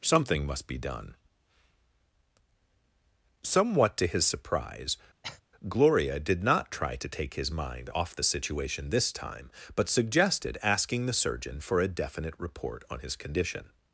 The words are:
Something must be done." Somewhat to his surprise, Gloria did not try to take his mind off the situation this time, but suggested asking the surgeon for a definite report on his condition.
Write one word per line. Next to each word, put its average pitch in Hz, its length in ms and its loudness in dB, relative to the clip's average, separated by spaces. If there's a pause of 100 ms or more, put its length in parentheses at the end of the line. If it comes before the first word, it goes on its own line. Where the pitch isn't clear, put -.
Something 98 460 4
must 65 180 -4
be 64 140 -6
done." 58 360 -8 (2250)
Somewhat 185 540 4
to 92 100 2
his 87 180 2
surprise, - 720 -2 (720)
Gloria 101 520 4
did 87 220 0
not 139 280 2
try 64 260 -4
to 64 120 -8
take - 260 -6
his 67 160 -4
mind 65 440 -6
off 85 200 -2
the - 80 -4
situation 71 680 -2
this - 220 2
time, - 380 -10 (260)
but - 120 2
suggested 127 720 2
asking 107 440 0
the 123 120 -2
surgeon 64 420 -4
for 90 200 2
a 95 80 2
definite 80 500 -4
report 62 520 -8
on 62 100 -6
his 67 180 -8
condition. - 540 -2 (240)